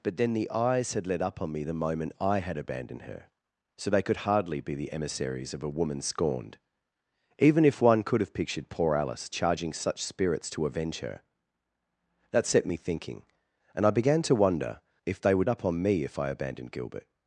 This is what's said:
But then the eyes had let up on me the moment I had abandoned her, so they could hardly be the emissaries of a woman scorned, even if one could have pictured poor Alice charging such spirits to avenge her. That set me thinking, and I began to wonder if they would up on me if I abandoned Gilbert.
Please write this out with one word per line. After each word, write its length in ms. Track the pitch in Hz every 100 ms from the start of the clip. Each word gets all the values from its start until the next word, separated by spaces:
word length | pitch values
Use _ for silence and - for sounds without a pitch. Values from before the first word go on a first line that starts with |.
But 140 | 107 92
then 160 | 120
the 160 | 113 104
eyes 440 | 113 120 127 123
had 140 | 107 90
let 140 | 87
up 200 | 92 -
on 100 | 85
me 120 | 78
the 100 | 76
moment 400 | 80 80 80 78 -
I 200 | 95 101
had 180 | 90 76
abandoned 460 | 69 64 60 60
her, 240 | 58 50 - _ _ _ _ -
so 120 | 101
they 120 | 101
could 160 | 95 107
hardly 420 | 104 104 87 73
be 160 | 65
the 160 | 71 71
emissaries 640 | 78 76 - 65 65 65
of 100 | 76
a 60 | 73
woman 320 | 73 82 69
scorned, 560 | - - 82 64 53 - _ _ _ _ _ _ _ -
even 280 | 147 156
if 160 | 151 -
one 220 | 117 110
could 180 | 104 117
have 120 | 98
pictured 360 | - 85 - 69
poor 260 | - 82
Alice 340 | 73 71 - -
charging 440 | - 85 82 82
such 300 | - - -
spirits 460 | - - 92 82 -
to 140 | -
avenge 340 | 76 80 80 -
her. 220 | 58 50 _ _ _ _ _ _ _ _ _ _ _
That 160 | 117 -
set 180 | 120
me 120 | - 85
thinking, 460 | - 82 - 55 _ _ _ _ _
and 100 | -
I 60 | 104
began 300 | 107 120 160
to 120 | 156
wonder 460 | 120 98 85 60 55 _ _
if 160 | - 95
they 140 | 101
would 140 | 95 95
up 160 | 120
on 180 | 95 85
me 200 | 95 92
if 140 | 69 -
I 120 | 69
abandoned 420 | 67 67 64 62
Gilbert. 360 | - 58 52 _ _